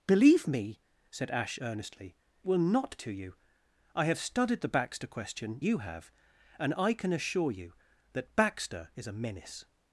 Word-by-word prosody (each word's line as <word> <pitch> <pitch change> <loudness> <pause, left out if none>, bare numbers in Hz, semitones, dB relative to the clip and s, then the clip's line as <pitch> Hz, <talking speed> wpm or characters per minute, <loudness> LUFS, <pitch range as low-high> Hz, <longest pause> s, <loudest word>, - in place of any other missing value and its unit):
"Believe 280 - +9
me," 110 -8 -3 0.3
said - - -5
Ashe - - -2
earnestly, 105 -5 -8 0.3
"will 185 -1 +3
not 200 +11 +2
to 115 - -7
you. 95 -2 -10 0.6
I 165 -1 +2
have 165 +1 +2
studied 245 -1 0
the - - -1
Baxter - - -1
question 110 +3 -8
you 215 +4 +2
have, 80 -3 -11 0.5
and 145 +3 0
I 210 +5 +3
can 190 -6 -2
assure 170 -2 0
you 90 -5 -12 0.4
that 130 - -7
Baxter 200 - +1
is 125 -1 -10
a 105 - -7
menace. 105 -5 -8
135 Hz, 165 wpm, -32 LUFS, -, 0.6 s, Believe